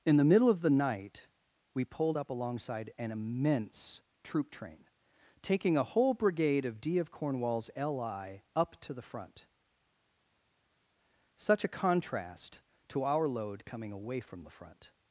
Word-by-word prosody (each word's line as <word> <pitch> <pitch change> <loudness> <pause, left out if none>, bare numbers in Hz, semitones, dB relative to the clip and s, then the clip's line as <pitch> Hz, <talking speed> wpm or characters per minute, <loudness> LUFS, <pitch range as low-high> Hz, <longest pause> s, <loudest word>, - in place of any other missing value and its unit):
In 155 -3 +7
the 145 - +7
middle 215 +10 +9
of 200 -7 +4
the 165 -3 +4
night 130 -9 0 0.5
we 130 -1 0
pulled 160 +2 -1
up 145 -2 -4
alongside 120 -3 -6
an 115 -1 -5
immense 115 +2 -2 0.2
troop - - -2
train, - - -15 0.6
taking 190 -4 +2
a - - +4
whole 250 +4 +4
Brigade 160 - +2
of 115 -3 -5
D. 160 +9 0
of 165 -2 -3
Cornwall's 120 -6 -3
L 140 0 -2
I 95 -4 -7
up 165 +1 0
to - - -9
the - - -11
front, - - -14 1.9
such 210 0 +3
a 200 - 0
contrast 100 - -2 0.3
to 135 -1 -2
our 150 +2 +2
load 110 -4 -6
coming 115 -4 -10
away 115 +6 -6
from 95 -6 -12
the 75 -1 -18
front. 80 - -20
135 Hz, 155 wpm, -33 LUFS, 110-160 Hz, 1.9 s, middle